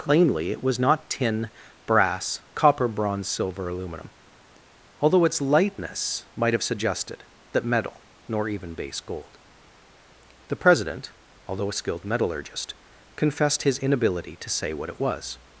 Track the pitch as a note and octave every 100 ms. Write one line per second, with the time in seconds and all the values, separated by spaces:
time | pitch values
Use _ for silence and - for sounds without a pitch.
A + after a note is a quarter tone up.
0 | D#3 D3+ E3+ D#2+ F2 A2 C3 A#2+ B2 D#3
1 | - - A#2+ A2 A2+ - - - - A2
2 | F#2 F#2 - - - - D3+ C#3 B2 G#2+
3 | G#2 G2 F#2+ - F#2+ F2+ F2+ F2+ F#2 E2
4 | - - - - - - - - - -
5 | D3+ F3+ E3+ - C#3 D3 G3+ - E2+ -
6 | - - - - A#2 A2+ - G#2+ G#2+ F2+
7 | - - - - - B2+ A#2 A#2+ - -
8 | - _ - A2 G#2+ G#2 F2 E2 C#2+ -
9 | - E2 - - - - - - - -
10 | - - - - - C#3 F3+ D#3 E2 D#2+
11 | - - - - - G2 G2+ - - E2+
12 | G2+ A#2 G2 D#2 D2 - - - - -
13 | - - D3+ - D3 - C#3+ B2+ C3+ C3+
14 | A2+ F2+ D#2+ D2+ - - D#2 D2+ D#2+ -
15 | C3+ D2+ - - - -